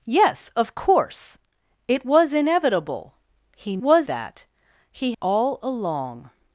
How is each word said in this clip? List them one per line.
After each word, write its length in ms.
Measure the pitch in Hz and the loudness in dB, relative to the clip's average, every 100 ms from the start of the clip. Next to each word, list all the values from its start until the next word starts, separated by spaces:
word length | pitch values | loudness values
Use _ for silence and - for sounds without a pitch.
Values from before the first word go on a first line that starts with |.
Yes, 440 | - 247 427 - - | 0 2 2 0 -6
of 180 | - 226 | -2 -2
course! 640 | - - 349 - - - - _ _ _ _ - | -2 2 4 2 -8 -18 -20 _ _ _ _ -2
It 160 | 262 | -2
was 300 | 247 302 320 | 4 4 4
inevitable! 840 | 302 294 349 302 185 151 127 - _ _ _ _ | 2 2 2 2 -2 -4 -10 -10 _ _ _ _
He 220 | _ 208 190 | _ -8 -4
was 300 | 262 330 | 2 2
that. 420 | 277 120 110 - _ _ _ _ _ | 2 -6 -8 -16 _ _ _ _ _
He 220 | - 254 226 | -6 -6 -4
all 380 | 180 208 254 - | -2 0 0 -2
along. 720 | 254 247 190 151 131 120 127 _ _ | -6 -4 -4 -4 -6 -12 -20 _ _